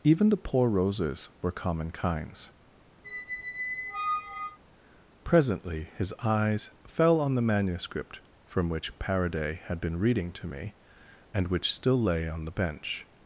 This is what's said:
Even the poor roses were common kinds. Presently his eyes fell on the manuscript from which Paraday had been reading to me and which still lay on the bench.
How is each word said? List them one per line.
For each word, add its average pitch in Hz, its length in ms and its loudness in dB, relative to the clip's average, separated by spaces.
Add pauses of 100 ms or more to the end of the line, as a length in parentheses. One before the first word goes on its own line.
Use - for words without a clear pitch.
Even 170 260 6
the 208 80 4
poor 127 300 2
roses 98 600 0 (140)
were 90 80 0
common 82 400 -4
kinds. 80 600 -4 (2750)
Presently 92 600 2
his - 380 -4
eyes 107 500 2 (140)
fell 165 340 4
on 139 140 0
the 120 140 2
manuscript 98 720 0 (240)
from 90 240 0
which 80 300 -4
Paraday 85 560 0
had 87 260 -6
been 85 180 -2
reading 98 360 2
to - 140 -10
me 76 260 -8 (580)
and 92 160 0
which 90 240 0
still 127 300 2
lay 82 260 2
on 80 160 -4
the 82 80 -6
bench. - 560 -4 (180)